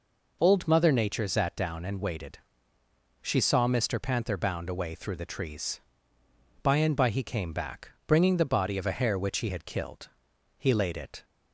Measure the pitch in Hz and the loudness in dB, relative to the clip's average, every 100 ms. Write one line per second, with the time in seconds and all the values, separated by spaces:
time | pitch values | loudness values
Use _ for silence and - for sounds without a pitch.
0 | _ _ _ _ 180 196 - 160 160 127 | _ _ _ _ 4 4 4 4 4 4
1 | 107 - 101 113 87 - 90 82 90 98 | 2 -2 -2 0 0 -2 -4 -4 -6 -4
2 | 92 80 71 - _ _ _ _ _ _ | -4 -4 -10 -14 _ _ _ _ _ _
3 | _ _ - - - 135 123 123 - 113 | _ _ -2 0 2 2 4 2 0 -2
4 | - 123 113 95 98 87 87 90 85 82 | -2 -2 -2 -2 -2 -2 -4 -4 -4 -6
5 | - 85 82 - 82 76 - - _ _ | -6 -6 -6 -6 -8 -6 -10 -10 _ _
6 | _ _ _ _ _ - 143 147 156 143 | _ _ _ _ _ -2 2 4 2 2
7 | 127 107 120 117 85 80 71 - - _ | 2 0 -4 -4 -4 -4 -8 -10 -18 _
8 | - 156 185 180 151 110 95 98 92 - | 2 4 4 2 2 2 0 -2 -2 0
9 | 123 95 95 - 107 92 - - 67 - | 0 0 -2 -2 -4 -6 -6 -6 -6 -10
10 | - _ _ _ _ _ 135 113 92 80 | -20 _ _ _ _ _ 0 2 0 -4
11 | 69 - _ _ _ | -10 -14 _ _ _